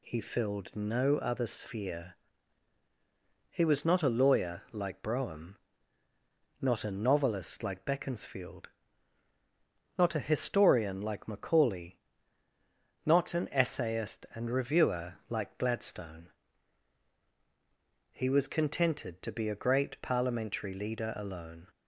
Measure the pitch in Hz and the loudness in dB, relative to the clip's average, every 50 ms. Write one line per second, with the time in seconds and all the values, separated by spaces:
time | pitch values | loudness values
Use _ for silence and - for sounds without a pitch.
0 | _ - - 117 - - - 123 113 104 101 101 95 - - 107 104 104 113 123 | _ -4 -6 -4 -4 -2 -2 0 0 0 -2 -4 -6 -6 -6 -4 -2 0 0 2
1 | 131 143 143 - - 123 123 113 120 110 - - - - - 110 101 95 85 85 | 4 4 2 2 0 -2 -2 -2 -2 -4 -4 -8 -8 -6 -6 -4 -4 -4 -4 -6
2 | 87 90 - _ _ _ _ _ _ _ _ _ _ _ _ _ _ _ _ _ | -8 -12 -18 _ _ _ _ _ _ _ _ _ _ _ _ _ _ _ _ _
3 | _ _ _ _ _ _ _ _ _ _ _ - 170 160 151 - - 160 175 185 | _ _ _ _ _ _ _ _ _ _ _ 2 4 4 4 4 4 2 2 4
4 | 160 135 117 117 131 139 135 113 92 87 87 87 - - - 107 98 98 90 _ | 2 2 4 4 6 6 6 4 2 -2 -6 -8 -12 -10 -6 -4 -4 -4 -6 _
5 | - 104 117 131 131 95 80 78 80 90 98 _ _ _ _ _ _ _ _ _ | -4 -2 -2 -2 -2 -4 -6 -8 -10 -14 -16 _ _ _ _ _ _ _ _ _
6 | _ _ _ _ _ _ _ _ _ _ _ _ 139 131 120 - - 107 98 98 | _ _ _ _ _ _ _ _ _ _ _ _ -2 -2 -2 -2 -2 -4 -4 0
7 | 107 123 139 147 147 120 104 98 90 - - - - 101 95 - _ - 139 143 | 2 2 4 4 2 0 0 -2 -6 -8 -8 -6 -6 -6 -6 -4 _ -4 -4 -4
8 | - 135 127 107 - - - 98 90 87 87 87 - - _ _ _ _ _ _ | -4 -6 -6 -6 -8 -10 -10 -10 -10 -10 -12 -14 -16 -18 _ _ _ _ _ _
9 | _ _ _ _ _ _ _ _ _ _ _ _ _ _ _ _ _ _ _ - | _ _ _ _ _ _ _ _ _ _ _ _ _ _ _ _ _ _ _ 2
10 | 180 170 - 151 - - 156 - - - - 202 202 180 139 120 107 98 95 95 | 2 2 2 -2 2 2 2 2 2 2 4 6 8 8 6 6 2 0 -2 -2
11 | 101 107 107 - - - 107 - - - 165 160 147 120 98 90 85 87 - _ | -2 -4 -4 -4 -6 -8 -8 -8 -2 4 6 6 6 6 2 -2 -8 -12 -16 _
12 | _ _ _ _ _ _ _ _ _ _ _ _ _ _ _ _ _ _ _ _ | _ _ _ _ _ _ _ _ _ _ _ _ _ _ _ _ _ _ _ _
13 | _ 151 160 180 170 - - 170 190 - - 135 127 - - - 123 113 113 113 | _ 6 6 6 4 2 -2 -2 -2 0 0 0 0 2 0 -2 -2 0 0 -2
14 | 107 - - - - - - 113 117 117 120 131 120 - 143 175 160 113 90 85 | -2 -4 -8 -12 -14 -12 -8 -6 -4 0 0 -2 0 2 4 4 4 4 2 -2
15 | 85 87 90 - _ _ 120 113 104 - _ _ 127 123 120 117 - - - - | -6 -8 -12 -16 _ _ -4 -4 -4 -6 _ _ 0 0 0 -2 -4 -6 -6 -8
16 | 87 80 80 80 85 - _ _ _ _ _ _ _ _ _ _ _ _ _ _ | -12 -12 -12 -16 -16 -18 _ _ _ _ _ _ _ _ _ _ _ _ _ _
17 | _ _ _ _ _ _ _ _ _ _ _ _ _ _ _ _ _ _ _ _ | _ _ _ _ _ _ _ _ _ _ _ _ _ _ _ _ _ _ _ _
18 | _ _ _ - 131 131 135 143 131 - - 160 156 147 - - 170 170 151 - | _ _ _ -4 -2 2 2 2 2 2 0 0 0 0 2 2 2 2 2 -2
19 | - 98 85 - - 117 101 - 110 107 104 - - 127 131 139 139 139 - _ | -6 -10 -10 -6 -8 -6 -4 -2 -2 -2 -2 -2 0 2 2 2 2 -2 -6 _
20 | - - 127 123 127 127 120 117 110 104 - - - 98 95 95 104 110 110 107 | -4 -2 0 0 2 0 0 -2 -4 -4 -6 -6 -6 -6 -4 -4 -4 -4 -2 -4
21 | 110 110 - 107 104 101 95 87 85 80 82 82 87 - _ _ _ | -4 -4 -4 -4 -6 -4 -6 -6 -8 -10 -12 -14 -18 -20 _ _ _